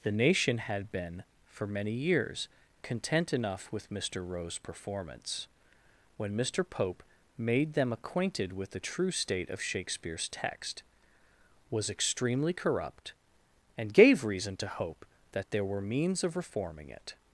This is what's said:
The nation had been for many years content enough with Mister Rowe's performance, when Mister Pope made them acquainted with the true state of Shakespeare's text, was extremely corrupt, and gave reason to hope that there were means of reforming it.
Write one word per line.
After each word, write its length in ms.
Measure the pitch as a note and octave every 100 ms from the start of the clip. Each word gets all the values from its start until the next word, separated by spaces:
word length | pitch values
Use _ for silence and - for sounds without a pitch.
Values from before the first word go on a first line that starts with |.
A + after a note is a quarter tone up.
The 80 | G#2+
nation 460 | G#2 C3 F#3+ - A#2
had 340 | - G2+ G2
been 300 | F#2+ E2+ F2 - _ _
for 140 | - G2+
many 240 | G2+ G#2
years 560 | A#2 D#3 E3 - - - - _ _
content 520 | - A#2 - D#3+ F3
enough 340 | C3+ G#2+ F#2+ -
with 200 | G#2+ -
Mister 320 | G2+ - F#2+
Rowe's 340 | F2+ F2+ E2+ -
performance, 880 | - - - G2+ E2+ A#1+ - - - _ _ - - _ _ -
when 180 | G#2
Mister 280 | G#2 B2+ -
Pope 400 | - - F#2+ F2+ - - _ -
made 380 | A#2 B2 D#3
them 180 | D3+ B2+
acquainted 580 | A#2 - F3+ F#3+ - F#2+
with 180 | F#2+ F#2+
the 80 | F#2+
true 340 | - - F#3
state 380 | - - F#2+ E2+
of 120 | F#2+
Shakespeare's 680 | - G2 F2+ - F2 E2 -
text, 520 | - - - - - - _ _ _ _ _ _ - _
was 200 | A2+ G2+
extremely 640 | G2 - - B2 B2+ D#3
corrupt, 580 | F3 F3 A2 D2+ - - - _ _ _ _ _ -
and 200 | A2
gave 320 | G#2+ B3+ A3+
reason 320 | A2+ F#2+ G2+ G2
to 100 | G2+
hope 380 | - F2 D2 - _ _
that 200 | G2 -
there 140 | G#2
were 160 | G2 G2+
means 440 | G2 B2+ E3+ F#3
of 100 | F3+
reforming 540 | F3 - - F2 D#2 C#2+
it. 260 | G#1+ - - _